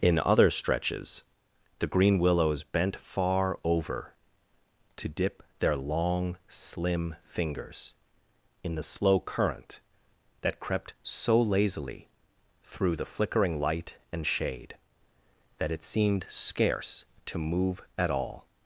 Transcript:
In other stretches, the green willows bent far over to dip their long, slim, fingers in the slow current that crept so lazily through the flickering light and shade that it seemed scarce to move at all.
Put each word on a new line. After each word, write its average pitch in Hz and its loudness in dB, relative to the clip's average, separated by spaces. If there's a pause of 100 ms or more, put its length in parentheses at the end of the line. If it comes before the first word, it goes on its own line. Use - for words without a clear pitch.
In 85 4
other 107 6
stretches, - -2 (560)
the - -2
green 95 4
willows 85 2
bent 92 -2
far 95 -2
over 80 -2 (800)
to - -8
dip 90 -2 (160)
their 78 2
long, 87 -2 (100)
slim, 85 -2
fingers - -6 (720)
in 82 -2
the 78 -4
slow 98 2
current - -4 (640)
that - -2
crept - -4
so - 2
lazily 98 0 (540)
through 90 0
the 80 -4
flickering 98 0
light 78 -4 (120)
and 82 -6
shade 65 -4 (840)
that 90 0
it 80 -4
seemed 104 2
scarce - -2 (220)
to - -6
move 90 0 (120)
at 90 0
all. 65 -4 (180)